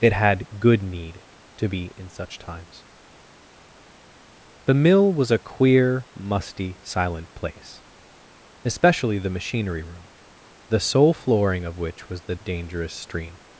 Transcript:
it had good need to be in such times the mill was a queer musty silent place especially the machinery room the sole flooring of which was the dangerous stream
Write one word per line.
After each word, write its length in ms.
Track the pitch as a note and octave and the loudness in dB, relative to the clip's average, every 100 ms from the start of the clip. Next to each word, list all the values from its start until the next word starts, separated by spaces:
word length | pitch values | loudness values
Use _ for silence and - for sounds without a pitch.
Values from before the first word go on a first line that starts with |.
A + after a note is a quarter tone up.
it 120 | A2+ | 2
had 340 | G2+ G#2 G2 - G#2 | 4 2 0 -4 0
good 220 | A#2+ A2+ | 2 4
need 420 | F#2+ F2 E2 - - - - - | 0 -8 -12 -16 -20 -20 -20 -6
to 120 | G#2+ | -4
be 240 | F#2+ F2 | -4 -8
in 140 | - F2+ | -14 -18
such 300 | - F#2 - | -12 -14 -12
times 460 | - E2+ E2+ - - - - - - - - - - - - - - - - - - - | -14 -14 -16 -20 -20 -20 -20 -20 -20 -20 -20 -20 -20 -20 -20 -20 -20 -20 -20 -20 -20 -6
the 80 | - | 0
mill 400 | C3+ D#3 G3 G3+ | 4 6 6 4
was 160 | D#3+ A#2+ | 2 2
a 80 | A2+ | 0
queer 720 | - - C3 C3 B2+ B2+ B2 | -2 2 6 6 4 0 -6
musty 640 | - G2 G2+ - - F#2 F2+ | -12 -4 -4 -4 -8 -8 -8
silent 500 | - F#2 F2+ E2 E2 | -6 -2 -2 -4 -12
place 480 | - E2+ - - - - - - - - - - - | -10 -10 -10 -20 -20 -20 -20 -20 -20 -20 -20 -20 -8
especially 540 | B2+ - F3 E3 A#2 G2+ | -8 2 2 2 -2 -2
the 100 | F#2+ | -4
machinery 540 | F2+ - A#2+ G2+ E2+ | -6 -6 -4 -4 -6
room 260 | E2 F2 - - - - - - - | -8 -16 -20 -20 -20 -20 -20 -20 -2
the 100 | A2 | -2
sole 340 | - C3 D3+ | 0 4 4
flooring 520 | E3 - G#2+ G2+ F#2 | 4 0 2 2 0
of 120 | F2 F2 | -6 -6
which 320 | E2 - - | -8 -8 -12
was 140 | F2+ | -12
the 120 | - F2+ | -8 -8
dangerous 520 | - F2 E2+ E2+ E2 | -6 -8 -6 -8 -8
stream 440 | - - E2+ E2 E2+ - | -10 -10 -10 -10 -16 -20